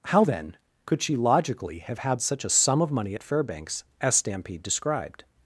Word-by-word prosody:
How, 205 +4 +6
then, 80 - 0 0.3
could 160 -1 -1
she 155 -4 0
logically 120 -7 +1
have 120 +6 -10
had 130 -3 -2
such 140 +3 -1
a - - -5
sum 135 +3 +6
of 170 -3 +1
money 105 -7 -3
at 110 - -9
Fairbanks 130 - -4 0.2
as - - +2
Stampede 95 -5 0
described? - - -3
125 Hz, 185 wpm, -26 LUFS, 95-145 Hz, 0.3 s, How